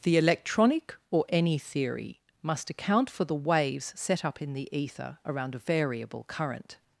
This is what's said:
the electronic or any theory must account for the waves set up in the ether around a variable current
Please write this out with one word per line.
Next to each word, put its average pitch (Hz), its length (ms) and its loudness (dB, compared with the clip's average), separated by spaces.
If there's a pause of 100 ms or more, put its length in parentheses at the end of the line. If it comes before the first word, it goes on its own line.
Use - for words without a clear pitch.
the 170 140 6
electronic 214 760 4 (160)
or 160 180 4
any 170 300 2
theory 120 600 -4 (200)
must 160 300 -4
account 226 360 2
for - 160 -4
the 156 120 0
waves 143 600 0
set - 300 -2
up - 160 -4
in 143 120 -6
the 135 220 -6
ether 143 520 -6
around 131 260 -4
a 127 60 -10
variable 120 640 -2
current - 560 -6 (200)